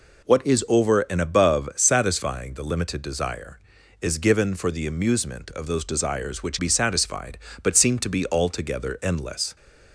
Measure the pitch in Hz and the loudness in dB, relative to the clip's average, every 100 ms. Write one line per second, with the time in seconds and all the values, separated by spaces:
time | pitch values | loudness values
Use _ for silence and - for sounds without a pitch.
0 | _ _ - 127 139 123 - 117 110 107 | _ _ 4 4 6 2 4 4 6 2
1 | - 87 82 98 92 76 69 - - 127 | 2 -2 2 6 6 4 -2 0 2 4
2 | 104 87 - 64 65 65 73 85 85 76 | 2 -2 -4 -6 -10 -8 -4 -2 -2 -6
3 | 71 65 65 60 - - _ _ _ _ | -8 -6 -6 -6 -14 -20 _ _ _ _
4 | 104 80 104 107 98 95 90 80 78 78 | -4 2 4 4 2 -2 -4 -4 -4 -2
5 | 107 120 69 62 - - 78 82 - 76 | 0 0 -2 -10 -12 -10 -4 -4 -2 -4
6 | 71 69 65 65 82 - 85 - 117 98 | -2 -4 -6 -8 -8 -4 0 0 0 0
7 | - - 62 - - - - - 123 123 | -2 -6 -12 -16 -18 -4 0 4 4 2
8 | - 92 - 85 87 - 76 65 64 67 | -2 -2 0 0 0 -2 -4 -4 -6 -4
9 | 92 82 65 - - - - _ - | -2 -2 -4 -6 -8 -8 -20 _ -20